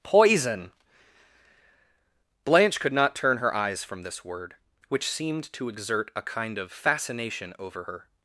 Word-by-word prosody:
"Poison!" 145 - +5 1.7
Blanche 175 +7 +6
could - - -1
not 140 0 +3
turn 130 -2 +2
her 120 -1 0
eyes 105 -2 -2
from 95 -2 -11
this 90 - -10
word, 90 0 -11 0.3
which 135 - -1
seemed 155 -1 -4
to 125 -2 -6
exert 105 -2 -4
a - - -4
kind 110 -1 -6
of 90 - -7
fascination 115 -7 -2
over 90 -2 -11
her. - - -12
115 Hz, 145 wpm, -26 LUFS, 95-140 Hz, 1.7 s, Blanche